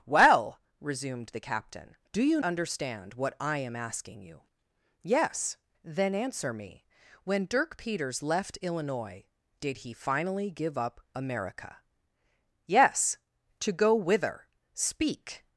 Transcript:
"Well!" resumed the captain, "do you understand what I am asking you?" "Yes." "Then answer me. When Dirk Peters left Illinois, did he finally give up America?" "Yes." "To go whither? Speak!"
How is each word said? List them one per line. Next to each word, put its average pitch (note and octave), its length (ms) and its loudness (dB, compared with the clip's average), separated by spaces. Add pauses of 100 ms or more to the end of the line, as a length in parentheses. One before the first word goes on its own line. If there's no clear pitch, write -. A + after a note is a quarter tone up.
"Well!" D#3 540 8 (200)
resumed C3 500 -6
the A#2 100 -8
captain, - 560 -8 (160)
"do G#3 120 0
you D4+ 200 4
understand C3 720 -4
what C3 240 -2
I D3 180 -2
am B2 180 -4
asking A#2 460 -8
you?" E2 220 -18 (580)
"Yes." - 560 0 (260)
"Then F#3+ 320 0
answer G3+ 380 -4
me. G#2 320 -12 (380)
When G3 220 0
Dirk C4+ 320 -2
Peters D#3 460 -4
left D#3+ 380 -2
Illinois, C3+ 680 -6 (320)
did C3+ 180 -4
he A#2+ 160 -12
finally F#3+ 580 -2
give D#3 260 -2
up B2 240 -4 (140)
America?" B2 640 -6 (880)
"Yes." - 520 4 (420)
"To - 120 0
go G#3+ 240 4
whither? F3 520 0 (260)
Speak!" - 720 -4 (120)